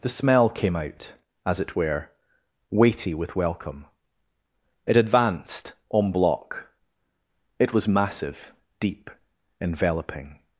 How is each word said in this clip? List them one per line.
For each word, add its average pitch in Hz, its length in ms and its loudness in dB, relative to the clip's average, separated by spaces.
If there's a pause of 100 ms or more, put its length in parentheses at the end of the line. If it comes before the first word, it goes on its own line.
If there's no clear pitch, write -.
The 127 80 -4
smell 127 400 4
came 92 260 -2
out, - 380 -8 (320)
as 92 140 0
it - 160 -6
were, 76 380 -2 (580)
weighty 104 460 2
with 82 180 -8
welcome. 82 520 -4 (1000)
It 113 100 2
advanced 113 800 0 (180)
en 101 200 2
bloc. 90 580 -2 (920)
It 123 120 2
was 110 160 2
massive, 98 680 -2 (260)
deep, - 300 -6 (520)
enveloping. 80 760 -4 (200)